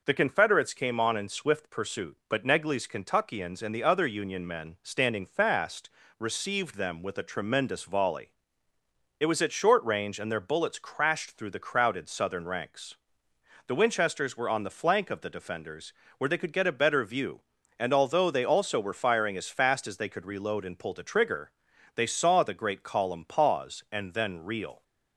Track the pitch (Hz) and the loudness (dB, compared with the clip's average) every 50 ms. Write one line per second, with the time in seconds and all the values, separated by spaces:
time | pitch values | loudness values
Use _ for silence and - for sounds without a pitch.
0 | _ - 135 - 143 131 - - 208 220 208 165 123 - - - 139 123 120 117 | _ 0 2 2 2 2 6 4 6 6 6 4 4 2 -4 -4 -2 -2 2 2
1 | 113 117 113 104 101 101 - - - 147 151 147 - _ - - 104 - - 113 | 2 2 2 0 -2 -6 -8 -2 2 2 2 2 0 _ -8 -6 -6 -6 -4 -6
2 | 92 76 - _ _ _ 110 104 98 127 143 165 151 156 147 117 - - - 107 | -6 -8 -10 _ _ _ -2 0 4 4 2 2 2 -2 -4 -4 -4 -6 -8 -10
3 | 92 - - 208 214 - - 104 90 85 92 - 110 107 107 117 113 156 185 185 | -6 0 0 0 0 -2 -8 -6 -6 -6 -8 -8 -8 -6 -6 0 2 2 2 2
4 | 175 131 104 104 101 95 95 92 87 87 85 82 78 80 85 _ _ - - - | 0 -2 -2 -4 -6 -4 -6 -6 -6 -6 -8 -8 -10 -12 -16 _ _ -8 0 0
5 | 131 120 113 101 92 - _ - 208 226 170 98 82 78 - - - - _ _ | 2 2 0 -2 -6 -6 _ 0 2 2 2 0 -2 -4 -8 -16 -16 -20 _ _
6 | - - _ _ 110 113 - - - 196 202 202 185 147 - 98 98 90 85 82 | -20 -20 _ _ -6 -4 -4 -4 -6 -4 -4 -4 -4 -6 -6 -6 -4 -4 -4 -6
7 | 87 98 98 - 98 - - 113 101 107 123 139 135 104 92 85 - - 92 98 | -8 -8 -6 -6 -8 -6 -6 -6 -2 0 0 0 0 0 -4 -8 -6 -2 0 2
8 | 98 90 78 67 58 _ _ _ _ _ _ _ _ _ _ _ _ _ _ _ | 2 2 0 -2 -10 _ _ _ _ _ _ _ _ _ _ _ _ _ _ _
9 | _ _ _ _ 147 160 165 - 175 147 - - - 208 247 240 120 113 107 104 | _ _ _ _ 0 0 2 2 0 -2 0 4 6 6 6 6 6 2 0 0
10 | 101 104 98 - 104 110 110 107 95 - 147 170 165 - - - - - - - | 0 -2 -6 -6 -4 -2 -2 -2 0 0 0 0 0 -2 -4 -8 -16 -14 -2 0
11 | 147 156 160 - - - - - 113 101 92 98 - - - 127 120 117 104 90 | 2 2 2 0 -6 -12 -12 -10 -10 -8 -8 -8 -10 -2 2 4 4 4 2 -2
12 | 78 - - - 104 92 92 90 85 87 92 90 76 - _ - - - - _ | -8 -10 -4 -2 -2 -2 -2 -6 -6 -4 -6 -6 -6 -8 _ -18 -16 -16 -18 _
13 | _ _ _ _ _ _ _ _ _ _ - - _ - 123 147 214 233 220 - | _ _ _ _ _ _ _ _ _ _ -20 -20 _ -4 2 4 4 2 4 2
14 | 175 160 - - 143 127 - 117 120 104 110 107 101 95 - - - 165 190 214 | 2 2 2 -2 -4 -4 -4 -4 -2 0 0 0 0 -4 -8 0 2 2 2 2
15 | 185 - 107 87 - 87 80 87 - - 87 82 78 80 78 78 - - _ _ | 0 -4 -8 -8 -8 -10 -10 -10 -8 -8 -8 -8 -8 -12 -14 -14 -16 -18 _ _
16 | _ - - _ - 170 170 170 - 165 143 185 190 180 147 120 143 156 147 139 | _ -20 -6 _ -2 0 0 -2 -2 -4 -2 0 0 0 2 4 4 4 4 2
17 | 113 92 117 135 131 90 65 - _ _ _ _ _ _ _ - 113 123 143 139 | 0 -2 -4 -4 -4 -4 -6 -10 _ _ _ _ _ _ _ -4 0 2 4 4
18 | 139 127 147 180 185 175 143 131 123 104 147 190 196 - - 123 101 101 90 - | 4 4 4 2 2 2 2 0 2 4 2 2 2 0 -2 -2 -2 -2 -4 0
19 | - 123 117 113 107 104 98 92 - - - - 131 131 135 127 - 113 95 - | 2 2 4 4 2 0 -2 -4 -8 -8 -2 2 2 2 2 0 -4 -10 -6 -6
20 | 107 98 - 104 85 95 101 98 101 104 107 104 95 92 90 _ - 104 90 - | -6 -6 -6 -10 -8 -8 -8 -4 -4 -2 -4 -2 -4 -8 -12 _ -8 -8 -8 -8
21 | 87 - - 202 233 - - 76 76 - _ _ _ _ _ _ - - _ - | -12 -2 0 0 2 2 0 -6 -6 -16 _ _ _ _ _ _ -20 -8 _ -2
22 | 120 113 - - - 170 180 180 151 110 95 - 117 104 98 - _ - - 107 | -2 -2 0 2 4 6 6 6 4 2 -2 -2 -2 -2 -2 -4 _ -2 0 0
23 | 98 92 87 85 82 - - - 151 135 95 71 65 65 - - _ _ - 104 | 0 0 -2 -8 -10 -4 2 4 4 4 4 2 -2 -10 -14 -16 _ _ -6 -6
24 | 101 92 85 113 113 101 90 82 80 95 117 110 92 69 - - _ _ _ _ | -6 -4 -2 -2 -2 -2 -4 -8 -8 -6 -6 -6 -6 -8 -12 -16 _ _ _ _
25 | _ _ _ | _ _ _